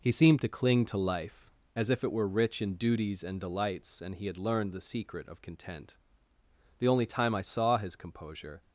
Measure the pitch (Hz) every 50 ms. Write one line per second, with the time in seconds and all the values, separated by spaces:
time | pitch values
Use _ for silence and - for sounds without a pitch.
0 | - 123 120 - 160 160 156 139 - 110 - - 127 127 123 123 117 - - 98
1 | 95 92 90 87 80 - - - - - _ _ _ _ _ 117 113 107 127 120
2 | - 101 95 113 107 98 95 110 113 110 - - 110 98 95 90 117 117 120 113
3 | 107 104 101 92 85 92 95 95 95 90 87 98 104 104 92 87 - - - -
4 | 82 92 95 85 101 98 87 90 95 110 113 110 104 98 90 92 - - - 117
5 | 104 - - 85 71 - 85 - - - 85 - - - 87 76 - - - _
6 | _ _ _ _ _ _ _ _ _ _ _ _ _ _ _ _ 123 123 127 127
7 | 117 - - - 120 117 110 98 95 - - 117 113 117 120 110 104 90 - -
8 | - 87 - - 80 76 80 - - 76 73 - _ _